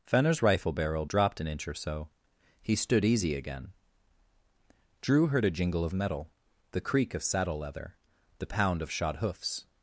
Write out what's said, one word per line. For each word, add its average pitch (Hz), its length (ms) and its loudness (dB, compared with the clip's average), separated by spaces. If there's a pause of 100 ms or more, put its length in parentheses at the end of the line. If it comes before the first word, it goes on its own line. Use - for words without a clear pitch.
Fenner's 151 360 4
rifle 98 300 4
barrel 78 340 0
dropped 98 380 2
an 82 60 -4
inch 78 220 -6
or - 60 -8
so; 78 340 -6 (520)
he 110 140 0
stood 104 300 2
easy 101 300 2
again. 67 380 -10 (1300)
Drew 151 280 4
heard 131 160 0
a 95 60 4
jingle 85 340 0
of 82 80 -2
metal, 92 380 -4 (420)
the 90 80 -2
creak - 340 0
of - 80 -4
saddle 90 360 -2
leather, - 380 -10 (420)
the - 80 -6
pound 92 360 0
of 76 80 -8
shod 78 260 -2
hoofs. - 500 -6 (160)